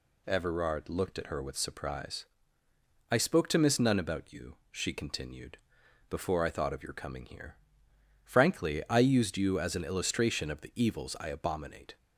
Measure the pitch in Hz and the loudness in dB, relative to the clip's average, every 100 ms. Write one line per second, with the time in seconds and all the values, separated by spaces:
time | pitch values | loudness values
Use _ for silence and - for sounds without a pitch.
0 | _ _ - 95 87 85 82 76 78 85 | _ _ -2 -2 0 0 0 -2 -4 -2
1 | 92 - - 73 69 - - - 71 71 | -2 -4 -6 -6 -6 -6 -8 -4 -6 -6
2 | - - - _ _ _ _ _ _ _ | -8 -10 -12 _ _ _ _ _ _ _
3 | _ 117 - 160 160 170 147 139 117 101 | _ 0 4 4 4 4 6 6 4 4
4 | 82 78 - - 62 - _ - - 73 | 0 -4 -6 -18 -16 -18 _ -6 -6 -4
5 | 71 - 64 64 64 - _ _ _ _ | -8 -8 -8 -12 -14 -18 _ _ _ _
6 | _ 82 - 87 82 - 73 76 - - | _ -6 0 2 2 0 -4 -4 -10 -10
7 | 76 64 58 - - - _ _ _ _ | -10 -10 -12 -16 -16 -18 _ _ _ _
8 | _ _ - 123 156 - 80 73 - 117 | _ _ 2 6 6 4 -2 -2 2 6
9 | 131 131 104 98 98 92 87 90 85 92 | 6 6 2 2 2 2 0 -2 -2 -2
10 | - - 117 - 76 76 - - 117 80 | 0 2 2 0 -4 -6 -8 0 0 0
11 | 65 - 82 71 82 78 71 - 71 - | -8 -8 -8 -4 -4 -4 -8 -14 -20 -20
12 | _ | _